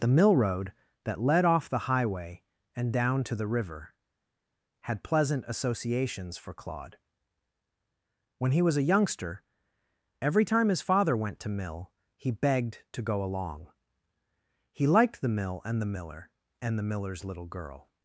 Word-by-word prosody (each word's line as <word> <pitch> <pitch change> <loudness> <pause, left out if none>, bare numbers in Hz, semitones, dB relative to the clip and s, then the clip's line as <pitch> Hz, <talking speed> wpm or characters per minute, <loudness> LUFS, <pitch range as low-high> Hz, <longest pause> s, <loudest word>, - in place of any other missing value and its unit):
The 125 +7 +6
mill 205 0 +8
road, 95 - +1 0.3
that 95 - -5
led 155 +8 +5
off 165 -2 +4
the - - -2
highway 95 -10 -1 0.3
and 120 -1 -2
down 125 +2 +1
to 120 - -4
the 110 -1 -3
river, 100 -9 -4 0.9
had 115 -4 -6
pleasant 150 -4 +1
associations 120 -5 -3
for - - -13
Claude. - - -11 1.4
When 130 0 +1
he 170 +5 +4
was 165 -4 +4
a 145 - +3
youngster, 140 - +1 0.8
every 180 +10 +5
time 225 0 +3
his 185 - +1
father 185 -7 +3
went 110 -2 -4
to 105 - -6
mill, 90 -3 -7 0.3
he 130 - -3
begged 125 -1 0
to 120 - -5
go 105 -3 -1
along. 90 -5 -6 1.0
He 140 - 0
liked 225 +8 +5
the 130 - 0
mill 95 -4 -3
and 115 +1 -2
the 105 -1 -2
miller 80 -5 -10 0.3
and 115 -2 -2
the 105 - -3
miller's 100 -3 -5
little 90 -3 -9
girl. 85 -6 -12
115 Hz, 155 wpm, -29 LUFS, 95-140 Hz, 1.4 s, mill